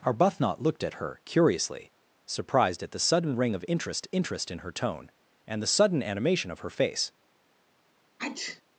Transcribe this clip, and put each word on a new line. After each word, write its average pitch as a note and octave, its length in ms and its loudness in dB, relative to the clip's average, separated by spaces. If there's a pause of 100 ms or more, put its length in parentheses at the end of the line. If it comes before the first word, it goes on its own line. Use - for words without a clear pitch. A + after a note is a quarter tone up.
Arbuthnot B2+ 600 2
looked D3+ 200 0
at E2 120 -4
her C#2 320 -8
curiously, A2+ 640 2 (320)
surprised G2 580 2
at - 100 -10
the G2+ 60 -8
sudden D#3+ 380 2
ring A#2+ 180 2
of F2+ 140 -4
interest D#3+ 440 -4
interest F3 380 -2
in E2+ 100 -8
her F2 120 -10
tone, D#2+ 400 -6 (340)
and A2 160 -4
the A2 100 -2
sudden F#3 300 4
animation G#2+ 480 -2
of D#2+ 100 -10
her - 100 -8
face. - 420 -2 (1700)